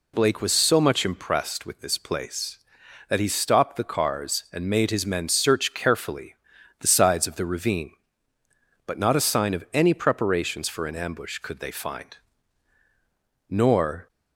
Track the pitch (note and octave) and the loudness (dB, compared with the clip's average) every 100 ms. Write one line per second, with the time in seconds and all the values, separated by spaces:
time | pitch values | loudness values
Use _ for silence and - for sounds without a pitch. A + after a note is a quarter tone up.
0 | _ - A2 G#2 G2+ - - D#3+ D3+ B2 | _ 2 2 2 0 2 4 6 6 4
1 | G2 F2 - D#2 - - - - C#2 - | -2 -4 0 0 0 -10 -12 -12 -6 -6
2 | - D#2+ B1+ - - - _ _ - - | -4 -6 -6 -8 -10 -12 _ _ -20 -20
3 | - G#2 G2+ - - A#2 C#3+ - - - | -4 -2 0 -2 4 4 4 -2 -6 -2
4 | D#2 C#2 C#2+ - - F2 F2+ G#2+ G#2+ G#2 | -2 -2 -6 -6 -6 -8 0 0 2 -2
5 | F#2+ F2+ E2+ - - C3+ - - C3 A#2 | -2 -4 -2 0 2 2 0 0 0 0
6 | - C#2+ - _ _ - - _ - - | -2 -10 -14 _ _ -20 -20 _ 0 6
7 | F#2 E2+ - E2 F2 F2 A2 F#2 D2+ _ | 6 4 -2 -4 -4 -2 -2 -2 -6 _
8 | _ _ _ _ _ _ _ _ - E2+ | _ _ _ _ _ _ _ _ -10 0
9 | G#2 C#3+ - A#2+ G#2 F2+ - C#3 E3+ E3 | 2 2 2 0 0 -2 -2 2 2 4
10 | D3+ B2+ G#2 F2 E2 E2 D#2 - D#2 E2 | 0 0 0 0 -2 -6 -8 -6 -6 -6
11 | E2+ D2+ C#2 - - D2 C#2+ - D#2 C2 | -6 -8 -12 -12 -12 -10 -10 -8 -8 -10
12 | - - _ _ _ _ _ _ _ _ | -14 -20 _ _ _ _ _ _ _ _
13 | _ _ _ _ _ G2 B2 G#2 D#2+ D#2+ | _ _ _ _ _ 2 4 4 2 -4
14 | - _ _ | -14 _ _